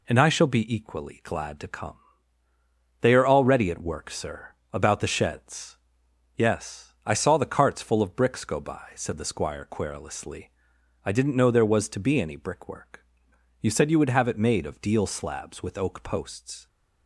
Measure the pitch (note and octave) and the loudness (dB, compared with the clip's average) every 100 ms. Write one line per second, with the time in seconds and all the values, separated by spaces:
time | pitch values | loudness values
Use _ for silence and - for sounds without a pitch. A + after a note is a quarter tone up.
0 | - A#2+ D#3 - D#3+ B2 A2 A2 - D#2+ | 2 4 6 4 2 2 0 -6 -6 -10
1 | C#2+ - - E2 D2+ D2 - - D#2+ - | -10 -16 -8 -6 -6 -10 -12 -10 -12 -14
2 | _ _ _ _ _ _ _ _ _ _ | _ _ _ _ _ _ _ _ _ _
3 | A#2 B2+ C3 C#3 B2+ C3 F#2+ E2 E2+ D2+ | 6 6 6 6 6 4 2 -2 -6 -8
4 | - - D#2+ D#2 - _ _ G2+ G#2+ G#2 | -10 -12 -10 -12 -18 _ _ 0 2 2
5 | G2+ - F#2 D2+ _ - - - _ _ | 0 0 -2 -2 _ -16 -16 -20 _ _
6 | _ _ _ - A2+ F2 - - - _ | _ _ _ 0 0 0 -8 -18 -20 _
7 | - G#2+ F#3+ D#3+ B2 - C#3 - - A2 | -4 0 4 2 2 2 2 0 -2 0
8 | G2 - B2+ - - D2+ C#2+ C2 - - | 0 0 -2 -2 -8 -8 -8 -14 -16 -12
9 | - D2+ - - D#2+ D2 C#2 - D#2 C#2+ | -10 -8 -10 -4 -4 -4 -12 -8 -8 -8
10 | D#2 - - D2+ - _ _ _ _ _ | -14 -14 -14 -16 -18 _ _ _ _ _
11 | G#2 G#2+ C#3 B2+ B2+ A#2 A2 G#2+ G#2 G#2+ | -2 0 2 4 4 6 4 2 0 -4
12 | G2 C#3+ D#2+ D2 F#2 F2+ - E2 - - | 0 0 -2 -6 -10 -12 -14 -16 -18 -20
13 | _ _ _ _ _ _ - - D3+ D#3+ | _ _ _ _ _ _ -2 0 2 4
14 | C#3 B2+ A#2+ G#2+ A2+ G#2+ D2 C2+ G#2 A2 | 4 2 0 0 0 0 -4 -8 -2 0
15 | F#2+ - D#2 C#2 - - F2 G2+ F#2 - | 0 -4 -8 -10 -12 -10 -10 -6 -6 -6
16 | - F#2 - - - - _ _ _ _ | -8 -8 -8 -16 -16 -20 _ _ _ _